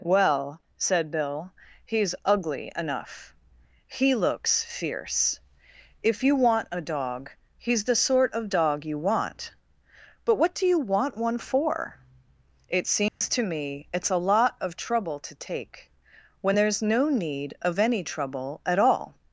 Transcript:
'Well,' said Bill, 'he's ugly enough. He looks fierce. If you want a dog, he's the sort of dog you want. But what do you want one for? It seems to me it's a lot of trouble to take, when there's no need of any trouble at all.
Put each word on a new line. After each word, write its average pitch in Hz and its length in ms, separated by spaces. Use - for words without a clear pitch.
'Well,' 160 560
said 165 340
Bill, 151 400
'he's 214 300
ugly 165 500
enough. - 600
He 269 300
looks 165 480
fierce. - 760
If 220 220
you 277 120
want 240 360
a 180 100
dog, 135 480
he's 233 280
the 240 120
sort 254 380
of 226 160
dog 156 340
you 151 140
want. 156 560
But 214 140
what 349 160
do - 100
you 359 140
want 214 400
one 233 180
for? - 640
It 180 200
seems - 500
to 240 60
me 147 500
it's 180 160
a 175 160
lot 214 340
of 175 160
trouble 185 440
to - 160
take, - 560
when 190 160
there's 208 260
no 226 280
need 147 520
of 175 200
any 220 240
trouble 135 600
at 180 140
all. 202 380